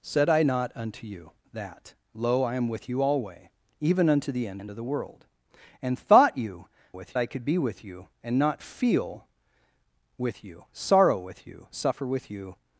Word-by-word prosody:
Said 145 +1 +1
I 160 -1 +5
not 125 -5 +1
unto 115 -2 -9
you 90 -7 -13 0.2
that,' - - -11 0.2
Lo, 120 +3 +1
I 125 -1 -1
am 120 -2 -1
with 115 +2 -8
you 130 +2 -1
alway, 135 -11 -2 0.3
even 175 +2 +3
unto 145 -2 +2
the 125 -3 -3
end 100 0 -10
end 100 +1 -12
of - - -13
the 115 - -9
world'? 140 +4 -6 0.6
and 125 0 -2
thought 265 - +8
you, 105 -9 -7 0.2
with 95 +6 -11
I 120 - +1
could 130 -2 -9
be 155 +7 +1
with 120 -9 -3
you, 90 -2 -14 0.2
and 120 +2 -1
not 150 +1 +1
feel 245 -2 -2 0.9
with 125 -3 -5
you, 85 -4 -17
sorrow 195 - +5
with 90 0 -15
you, - - -18
suffer 140 - -3
with 130 -2 -4
you 95 -3 -11
125 Hz, 190 wpm, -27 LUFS, 105-145 Hz, 0.9 s, thought